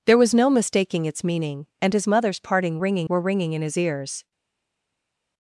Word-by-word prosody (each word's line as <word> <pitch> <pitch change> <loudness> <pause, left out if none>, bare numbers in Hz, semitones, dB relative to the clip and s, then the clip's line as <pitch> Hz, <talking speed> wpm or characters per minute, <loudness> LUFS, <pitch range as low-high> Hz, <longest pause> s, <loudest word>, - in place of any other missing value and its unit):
There 230 +1 +8
was 240 -2 +5
no 240 +3 +5
mistaking 195 -9 +1
its 155 +3 -6
meaning; 155 -4 -4
and 190 +2 +1
his 210 -2 0
mother's 210 -4 +1
parting 180 -4 -1
ringing 185 -2 -2
were 180 +1 0
ringing 185 -3 -2
in 155 - -4
his 155 0 -5
ears. 145 -6 -4
180 Hz, 175 wpm, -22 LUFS, 160-205 Hz, -, There